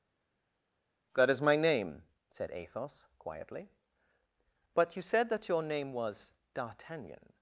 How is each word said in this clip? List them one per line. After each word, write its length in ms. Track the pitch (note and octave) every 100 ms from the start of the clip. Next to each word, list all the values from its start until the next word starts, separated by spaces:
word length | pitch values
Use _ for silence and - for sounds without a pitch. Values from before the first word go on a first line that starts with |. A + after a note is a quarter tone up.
| _ _ _ _ _ _ _ _ _ _ _
"That 160 | - B2+
is 120 | C3
my 140 | D3 D3+
name," 480 | D#3+ C3+ F#2 D2 - _ _
said 200 | - E2+
Athos, 540 | F2 E2+ A2 C#3 - - _
quietly. 500 | E2+ D#2 - C3 G3+ _ _ _ _ _ _ _ _ _ _
"But 220 | - E3+ F#3+
you 60 |
said 280 | - A3 A#3
that 180 | G#3+ -
your 140 | E3+
name 300 | D#3 D3 C#3
was 400 | B2 A2+ G2+ - _ _
D'Artagnan." 800 | - A#2 - - D#3+ F#2 C2 - _